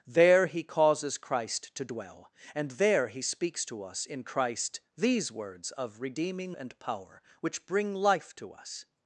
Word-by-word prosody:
There 180 +7 +9
He 165 +1 -5
causes 155 -3 +3
Christ 120 -6 -3
to - - -5
dwell, - - -11 0.2
and 150 -2 -3
there 200 +10 +4
He 130 - -11
speaks 170 +5 -1
to 110 -4 -9
us 95 +1 -5
in 135 -4 -9
Christ 120 -5 -2 0.2
these 220 - +2
words 95 -6 -8
of 120 -4 -8
redeeming 180 +7 -4
and 125 -3 -12
power 95 -6 -8 0.2
which 165 - -4
bring 200 +2 0
life 195 -4 +2
to - - -13
us. - - -11
150 Hz, 165 wpm, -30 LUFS, 120-180 Hz, 0.2 s, There